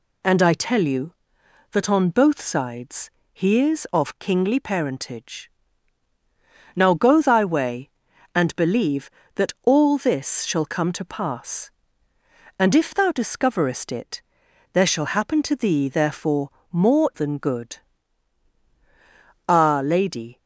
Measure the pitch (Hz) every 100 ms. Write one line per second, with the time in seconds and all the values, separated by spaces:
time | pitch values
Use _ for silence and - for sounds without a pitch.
0 | _ _ 185 185 180 165 - 240 156 131
1 | 156 _ _ _ _ _ _ 208 196 196
2 | 185 247 294 - - 160 127 120 123 -
3 | - _ _ _ 185 226 294 311 - 170
4 | 143 - - 185 185 262 - 190 147 131
5 | - 117 - - - _ _ _ _ _
6 | _ _ _ _ _ _ - - 190 165
7 | 240 311 285 226 202 156 127 120 135 _
8 | _ _ _ 175 170 - 170 226 170 139
9 | - _ _ - 127 - - 285 294 285
10 | 262 143 - - - 170 156 - 170 175
11 | 185 - 175 120 - - - _ _ _
12 | _ _ _ _ - - 190 269 320 -
13 | 381 302 226 - 262 208 139 123 - 120
14 | - - _ _ _ _ _ 180 190 -
15 | 143 202 214 311 - 285 214 151 135 160
16 | 151 - 160 147 139 _ _ 170 208 294
17 | 311 - 147 143 147 123 117 - _ _
18 | _ _ _ _ _ _ _ _ _ _
19 | _ _ _ _ - 170 156 147 139 175
20 | 196 120 117 -